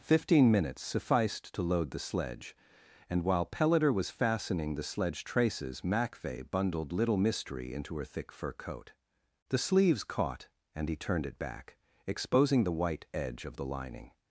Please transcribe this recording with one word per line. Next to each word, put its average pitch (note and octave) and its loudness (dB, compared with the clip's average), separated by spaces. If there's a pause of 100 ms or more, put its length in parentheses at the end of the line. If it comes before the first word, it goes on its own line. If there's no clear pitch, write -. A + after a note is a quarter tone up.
Fifteen D#3 6
minutes E2 2
sufficed - 0
to - -2
load E2+ 2
the - -6
sledge; B1 -6 (520)
and F2+ 0
while F2 2
Pelliter D#3 2
was F#2+ 0
fastening G2 -2
the D2 -4
sledge F2 -4
traces G2+ -2
MacVeigh D#2+ -4
bundled D#2+ -2
Little G#2+ 2
Mystery C#2+ -2
into D2 -6
her C#2+ -4
thick - -10
fur C#2+ -6
coat. - -12 (560)
The B2+ 2
sleeves F#3 4
caught, C#2 -4 (260)
and D#2 -2
he D#2+ -2
turned D#2+ -2
it C2 -10
back, B1 -10 (300)
exposing C3 2
the F2 2
white E2 -2
edge C2 -6
of C#2 -10
the D2 -4
lining. C2 -8 (200)